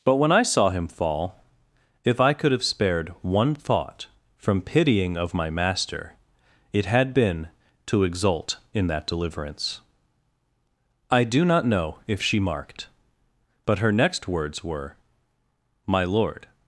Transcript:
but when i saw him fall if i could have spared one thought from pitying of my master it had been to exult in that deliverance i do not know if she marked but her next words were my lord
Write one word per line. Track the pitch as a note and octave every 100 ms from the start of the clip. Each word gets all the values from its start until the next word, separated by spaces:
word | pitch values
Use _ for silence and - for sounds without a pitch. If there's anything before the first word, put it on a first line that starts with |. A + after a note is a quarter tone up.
but | -
when | C3+ D3+
i | F#3+
saw | B3 - G2
him | F2+ E2+
fall | - E2 D2+ F2+ - _ _ _ _ _ _
if | B2 A#2+
i | C3
could | D3 D#3
have | B2+
spared | - - G2 E2+ D#2+ -
one | F2+ G2 B2+
thought | D3+ - G2+ C#2 - - _ _ _
from | - G2
pitying | - D3+ D#3 G#2 F2+
of | E2+ F2
my | F2+ D#2+
master | E2 F2+ F2+ - D2+ D2+ - _ _ _ _ _
it | G2+
had | F#2 A#2+ C3
been | B2+ G#2+ E2 D#2+ _ _ _ -
to | G#2+
exult | F#2 F2 G2 D#2+ - - _
in | A2 F2+
that | D2+ -
deliverance | E2+ E2+ D#2 D2 D2 - - _ _ _ _ _ _ _ _ _ _ _ _ _
i | B2
do | A#2+ B2+
not | F3 E3+
know | A#2+ G2+ D#2 - -
if | G#2
she | - A2
marked | F#2+ C#2+ - - - _ _ _ _ _ _ _
but | - G2+
her | A2
next | G#2 E3+ - -
words | F2 D2+ D2+
were | F2+ D2 C#2+ - _ _ _ _ _ _ _ _ -
my | F#2+
lord | F2+ G#2 F#2 - - _